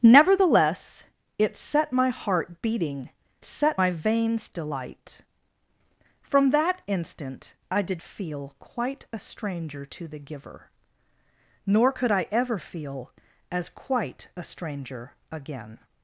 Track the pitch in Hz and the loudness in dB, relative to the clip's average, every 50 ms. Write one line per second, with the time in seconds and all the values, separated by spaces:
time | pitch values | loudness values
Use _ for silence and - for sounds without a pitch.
0 | - 226 240 277 311 359 392 359 392 339 254 180 160 151 185 - - - - - | 10 12 10 10 10 8 6 4 4 6 6 6 4 4 0 -4 -10 -16 -18 -20
1 | - _ _ _ _ _ _ - 214 - - - - - - 294 302 - 247 254 | -20 _ _ _ _ _ _ 0 0 0 0 -8 -10 0 0 0 0 2 0 0
2 | 254 254 240 - - 208 190 170 - - 175 _ - 226 226 226 175 147 143 139 | 0 0 -2 -4 -2 0 0 0 -2 -4 -10 _ -4 -4 -2 0 -2 -2 -4 -6
3 | 131 - _ _ _ _ _ _ - - - - 294 294 - - 185 185 180 160 | -10 -12 _ _ _ _ _ _ -14 -12 -4 2 2 2 4 2 0 0 0 0
4 | 156 214 226 226 226 226 226 226 - - _ 175 156 151 151 135 127 131 131 _ | 0 0 0 2 0 0 0 -2 -4 -6 _ -6 -4 -4 -4 -6 -6 -8 -12 _
5 | _ - - - _ _ _ _ _ _ _ _ _ _ _ _ _ _ _ _ | _ -18 -18 -18 _ _ _ _ _ _ _ _ _ _ _ _ _ _ _ _
6 | _ _ _ _ _ _ - 277 277 269 247 294 311 349 359 - _ - 202 180 | _ _ _ _ _ _ 4 4 4 6 4 4 2 0 -2 -4 _ -4 -2 -2
7 | 165 - - - - - 135 - - - - _ _ _ 185 202 190 170 185 165 | -2 -6 -8 -10 -10 -10 -10 -12 -14 -18 -20 _ _ _ -2 -2 -2 -2 -6 -6
8 | - - - - 196 160 151 143 139 139 _ _ - - _ - 233 262 277 _ | -8 -16 -10 -8 -8 -6 -6 -8 -8 -10 _ _ -20 -12 _ -4 -4 -4 -6 _
9 | - _ - 202 - - - - - 202 180 170 165 151 - 139 143 _ - - | -12 _ -10 -10 -10 -12 -10 -8 -6 -6 -6 -6 -8 -8 -8 -10 -12 _ -10 -10
10 | 175 156 151 147 143 - 156 135 - - - - - _ _ _ _ _ _ _ | -10 -10 -10 -12 -10 -10 -12 -12 -12 -14 -18 -18 -20 _ _ _ _ _ _ _
11 | _ _ _ _ _ _ _ _ _ _ _ _ _ 190 202 214 240 262 269 - | _ _ _ _ _ _ _ _ _ _ _ _ _ 2 4 4 4 4 2 0
12 | 262 226 208 190 - - 202 233 247 247 233 175 - - - 165 147 139 139 135 | 0 0 2 0 0 0 0 0 0 0 -4 -6 -6 -8 -10 -8 -8 -6 -8 -8
13 | 120 - _ - _ _ _ _ _ _ 175 180 170 - _ - - - 262 240 | -10 -12 _ -20 _ _ _ _ _ _ -4 -4 -4 -6 _ -18 -4 -2 -2 -2
14 | 170 127 - - - - _ 185 165 - - - 175 156 143 143 135 - 135 117 | -2 -4 -8 -14 -18 -14 _ -12 -12 -12 -10 -8 -8 -6 -6 -8 -8 -8 -10 -10
15 | 120 131 _ _ _ _ 160 156 139 156 147 120 110 110 110 - _ _ _ _ | -12 -14 _ _ _ _ -12 -12 -8 -10 -10 -10 -10 -14 -16 -18 _ _ _ _